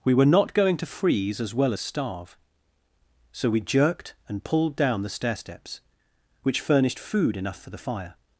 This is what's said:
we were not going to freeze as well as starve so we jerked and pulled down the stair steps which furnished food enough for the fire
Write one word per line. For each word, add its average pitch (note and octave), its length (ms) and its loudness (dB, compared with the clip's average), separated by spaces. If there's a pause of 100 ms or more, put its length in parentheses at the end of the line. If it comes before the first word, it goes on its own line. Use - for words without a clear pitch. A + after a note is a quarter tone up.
we C3 100 4
were C3 120 6
not E3 280 4
going F#3+ 240 2
to E3+ 80 -6
freeze G#2 540 -2
as G#2+ 140 -6
well B2+ 200 2
as G2+ 100 -4
starve F#2+ 560 -8 (960)
so - 160 0
we A2 120 2
jerked C#3+ 540 0 (120)
and G#2 160 -6
pulled D#3+ 320 -2
down B2 280 0
the G#2 60 -6
stair A#2 260 -4
steps - 480 -14 (640)
which C3 180 0
furnished C3+ 380 2
food D3 360 0
enough F#2+ 240 -6
for - 100 -18
the F#2+ 80 -12
fire F#2+ 400 -8 (240)